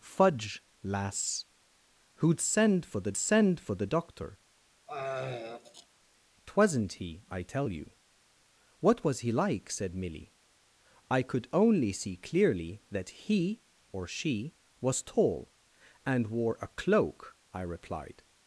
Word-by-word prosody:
'Fudge, 125 - +2 0.2
lass! 100 0 -2 0.7
who'd 160 0 +3
send 210 -6 +5
for 105 - -5
the 100 - -3
send 205 - +5
for 105 - -4
the 100 - -2
doctor? 165 +12 -4 2.1
'Twasn't 140 - +3
he, 85 0 -11
I 90 -1 -6
tell 135 +8 -3
you. 75 -6 -10 0.9
What 220 +5 +5
was 150 -5 +1
he 120 - -1
like?' 110 -5 0
said 95 -4 -4
Milly. 85 -5 -9 0.8
'I 130 0 +4
could 130 0 -4
only 185 - +5
see 95 -1 -6
clearly 95 - +1
that 95 -2 -5
he, 210 - -1 0.3
or 95 -2 -7
she, 110 - -3 0.3
was 130 +1 +1
tall, - - +1 0.6
and 125 -5 +1
wore 115 0 -1
a - - -7
cloak,' - - +1 0.2
I 90 - -8
replied. 85 -2 -9
115 Hz, 125 wpm, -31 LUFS, -, 2.1 s, send